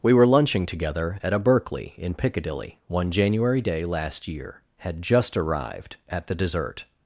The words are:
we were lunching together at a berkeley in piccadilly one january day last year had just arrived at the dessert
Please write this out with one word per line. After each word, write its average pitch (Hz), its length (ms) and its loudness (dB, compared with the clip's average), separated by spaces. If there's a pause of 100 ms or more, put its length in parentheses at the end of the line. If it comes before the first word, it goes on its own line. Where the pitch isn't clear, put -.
we 117 100 6
were 123 120 8
lunching 127 400 4
together 82 560 -4
at 92 120 -2
a 104 40 0
berkeley 110 580 0
in 87 200 -6
piccadilly 76 720 -6
one 87 240 -2
january 110 500 2
day 87 240 -4
last 80 420 -6
year 76 340 -12 (160)
had 85 260 -10
just 120 340 2
arrived 73 600 -4 (120)
at 87 160 -8
the - 80 -6
dessert 85 520 -4 (200)